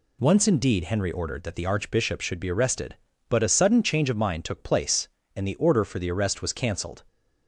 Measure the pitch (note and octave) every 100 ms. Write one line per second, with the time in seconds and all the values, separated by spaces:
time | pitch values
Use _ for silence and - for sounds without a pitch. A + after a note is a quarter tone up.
0 | _ _ B2 G3+ G#3+ D#3 C3 G2 E2 A2
1 | F2+ D#2 D#2+ C2+ E2 - F2 G#2 - A2+
2 | - - - F2 F#2 F2+ B2+ - B1+ -
3 | _ _ _ A#2 G#2+ - F#3+ A#3+ - D#3
4 | C3+ G#2+ G#2+ E2 - G2 - A#2+ C#2+ -
5 | - _ _ - G2 - D#3+ B2 G2 G2+
6 | F2 F2+ G2 - F#2 - B2 F#2+ - -
7 | _ _ _ _